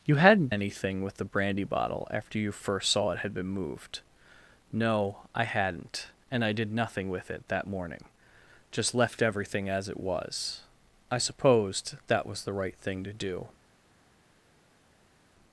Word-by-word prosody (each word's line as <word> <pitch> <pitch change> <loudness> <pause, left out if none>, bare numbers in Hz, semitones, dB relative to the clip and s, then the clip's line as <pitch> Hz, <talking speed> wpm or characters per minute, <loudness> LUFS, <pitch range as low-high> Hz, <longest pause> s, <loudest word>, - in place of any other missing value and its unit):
"You 150 - +6
hadn't 180 - +9
anything 100 -2 -2
with 95 +1 -6
the - - -4
brandy 100 0 0
bottle - - -2
after 105 +1 -4
you 105 -1 -1
first 100 -1 0
saw - - +4
it - - -3
had - - -4
been 90 0 -4
moved?" 95 -1 -6 0.7
"No, 110 -3 +1 0.2
I 115 - +2
hadn't, 95 -6 -2 0.2
and 120 -2 +1
I 105 - +3
did 110 0 -2
nothing 110 -4 -2
with 90 -1 -6
it - - -8
that - - -1
morning 95 -5 -7 0.7
just 115 +1 +1
left 120 -2 +3
everything 100 -3 0
as 95 +1 -1
it - - -8
was. - - -3 0.5
I 125 - +1
supposed 110 -4 +4
that - - +3
was 100 +1 -7
the 100 - -5
right 95 -2 -3
thing 95 -1 -4
to 100 +1 -9
do. 95 -4 -6
100 Hz, 160 wpm, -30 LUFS, 95-110 Hz, 0.7 s, hadn't